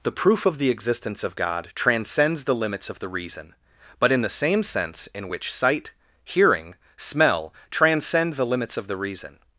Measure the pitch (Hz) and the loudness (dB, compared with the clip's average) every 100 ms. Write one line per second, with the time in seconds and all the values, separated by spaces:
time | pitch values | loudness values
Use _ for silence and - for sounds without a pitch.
0 | - - 185 220 196 143 139 110 107 113 | -4 2 4 4 2 2 0 0 -2 -2
1 | 110 104 101 - 87 85 85 - 127 117 | -4 -6 -6 -4 -4 -4 -6 -2 0 0
2 | 110 - 147 160 131 123 110 98 - 98 | 0 2 2 2 -2 0 0 -4 -8 -8
3 | 95 92 87 - 78 _ _ _ - - | -8 -6 -8 -12 -16 _ _ _ -20 0
4 | 127 131 110 - 147 208 208 101 82 82 | 4 4 2 0 0 0 0 -2 -4 -8
5 | - 101 98 87 - - 127 147 - _ | -12 -12 -8 -8 -6 0 0 0 -6 _
6 | _ _ - 180 190 87 82 - _ - | _ _ -4 4 4 4 -4 -20 _ -8
7 | - 143 151 85 80 - _ - 160 156 | -4 4 4 4 -4 -16 _ 2 2 2
8 | - 165 165 139 123 123 117 - 101 95 | 2 0 0 -2 0 0 -2 -6 -6 -4
9 | 98 95 71 71 _ | -4 -6 -14 -18 _